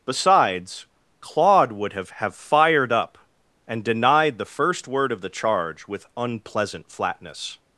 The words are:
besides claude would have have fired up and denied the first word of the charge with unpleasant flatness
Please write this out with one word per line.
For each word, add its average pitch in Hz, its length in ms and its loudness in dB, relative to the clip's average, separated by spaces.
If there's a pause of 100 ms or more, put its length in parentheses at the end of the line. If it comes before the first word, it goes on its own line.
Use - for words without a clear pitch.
besides 113 800 2 (320)
claude 165 520 2
would 101 220 -6
have 95 160 -8
have - 280 -8
fired 151 580 2
up 104 260 -2 (480)
and 113 160 -8
denied 120 560 2
the 104 60 -6
first 170 420 -4
word 131 240 -2
of 104 100 -6
the 92 80 -8
charge 90 580 -4
with 101 200 -10 (100)
unpleasant 110 760 -6
flatness - 680 -8 (200)